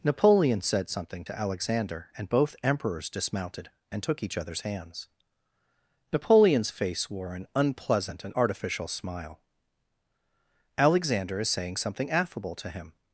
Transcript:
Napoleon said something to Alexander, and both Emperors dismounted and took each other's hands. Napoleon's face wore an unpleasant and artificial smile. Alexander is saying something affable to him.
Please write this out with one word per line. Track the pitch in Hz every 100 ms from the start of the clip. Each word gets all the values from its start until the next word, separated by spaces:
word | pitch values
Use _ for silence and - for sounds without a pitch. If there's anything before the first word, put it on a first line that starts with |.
Napoleon | 147 143 208 202 147 107
said | - 104 92
something | - 85 90
to | 87 104
Alexander, | 104 92 - 117 101 82 - -
and | 101
both | 123 147 -
Emperors | 127 143 113 82 -
dismounted | 98 - 101 90 - 85 _ _
and | 104
took | - 151
each | 98 -
other's | 80 -
hands. | 107 98 85 - - _ _ _ _ _ _ _ _ _ _
Napoleon's | 147 - 220 208 135 104
face | - 95 85 -
wore | 98 92
an | 92 -
unpleasant | 135 143 131 - 110 95 85
and | 98
artificial | - 117 95 95 - 85
smile. | - 92 87 78 80 _ _ _ _ _ _ _ _ _ _ _ _ _ -
Alexander | 143 180 165 107 92 98
is | 110
saying | - 90 92
something | 110 98 143
affable | 160 180 - 95 85
to | 90
him. | 82 80 _ _